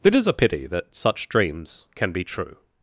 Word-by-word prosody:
It 200 +6 +8
is 270 -3 +6
a 175 - +4
pity 115 - +1
that - - -4
such - - +1
dreams 80 +1 0
can 90 - 0
be 90 - -2
true. 90 - -7
90 Hz, 215 wpm, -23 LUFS, -, -, It